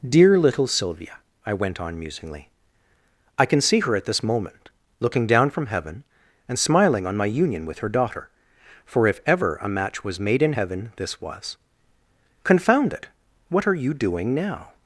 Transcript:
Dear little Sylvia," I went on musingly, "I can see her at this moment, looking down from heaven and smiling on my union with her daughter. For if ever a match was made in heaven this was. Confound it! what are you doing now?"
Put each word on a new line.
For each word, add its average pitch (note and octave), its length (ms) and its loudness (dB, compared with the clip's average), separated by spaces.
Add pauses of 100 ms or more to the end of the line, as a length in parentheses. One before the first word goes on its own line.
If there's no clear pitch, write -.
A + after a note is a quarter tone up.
Dear F3+ 320 8
little C#3 260 4
Sylvia," E2+ 540 -6 (260)
I G#2 80 -2
went F#2+ 260 -4
on E2 200 -8
musingly, D#2 500 -12 (880)
"I C3+ 80 6
can C#3+ 160 2
see A3 200 2
her C3 140 0
at F#2+ 120 -4
this - 160 -4
moment, G#2+ 480 -4 (280)
looking A#2+ 280 0
down A#2 240 6
from D3+ 160 -4
heaven F#2 380 -6 (440)
and A#2+ 80 -4
smiling D3+ 480 2
on F#2 100 -2
my G#2 120 0
union A2 400 -2
with D#2 120 -10
her G#2+ 100 -4
daughter. A#2+ 420 -4 (520)
For A#2 220 0
if G2+ 220 0
ever C3+ 340 0
a G2+ 80 -6
match G2 340 -4
was F#2 160 -8
made G#2+ 220 0
in D#3 120 2
heaven G#2 480 -4
this - 220 -8
was. - 380 -12 (880)
Confound A#3 480 4
it! - 160 -14 (400)
what F#3+ 180 0
are G3 80 2
you C#3+ 200 -2
doing G2+ 400 -2
now?" E3+ 380 -6 (120)